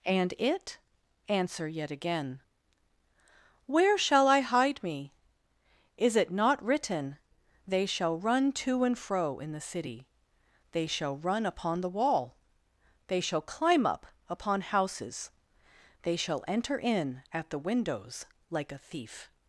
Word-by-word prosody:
And 185 -1 +2
It 310 - -1 0.5
answer 180 -5 -1
yet 155 -1 -6
again: 145 -3 -4 1.3
"Where 370 +8 +5
shall 275 -5 +7
I 275 +1 +8
hide 260 +2 +3
me? 140 -6 -7 0.8
Is 240 +1 +3
it 195 - +4
not 225 +9 +4
written: 180 - -1 0.5
'They 190 +1 +1
shall 170 -4 0
run 255 +9 +2
to 255 -1 +1
and 245 -1 +1
fro 165 -10 -2
in 150 +3 -9
the 150 - -8
city; 130 -7 -8 0.6
they 165 -1 -1
shall 145 -3 -2
run 190 +7 -1
upon 170 -1 -3
the 180 - -3
wall; 240 +9 +1 0.7
they 185 -1 0
shall 165 -3 -1
climb 320 - +3
up - - -1 0.2
upon 195 +3 -1
houses; 195 -1 -2 0.7
they 170 0 0
shall 160 -5 -2
enter 235 +8 -1
in 160 - -1
at 160 0 -5
the 150 - -5
windows 165 - -3 0.2
like 150 -4 -5
a 140 - -10
thief?' 120 -5 -13
185 Hz, 140 wpm, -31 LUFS, 155-240 Hz, 1.3 s, I